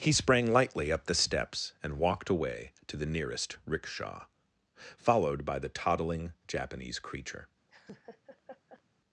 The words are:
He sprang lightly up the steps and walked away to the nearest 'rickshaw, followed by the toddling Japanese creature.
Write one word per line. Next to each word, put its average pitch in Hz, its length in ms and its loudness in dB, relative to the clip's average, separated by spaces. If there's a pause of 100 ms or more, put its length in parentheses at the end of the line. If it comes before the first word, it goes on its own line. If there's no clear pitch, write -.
He 156 100 4
sprang 123 400 4
lightly 117 400 4
up 82 140 0
the 82 100 0
steps - 680 -2
and 76 160 -6
walked 87 320 0
away 65 420 -2 (140)
to - 100 -10
the 73 80 -4
nearest 76 600 -4
'rickshaw, - 580 -6 (720)
followed 76 480 4
by 71 140 -2
the 69 100 -6
toddling 82 640 0 (160)
Japanese 65 500 -6
creature. - 520 -12 (1600)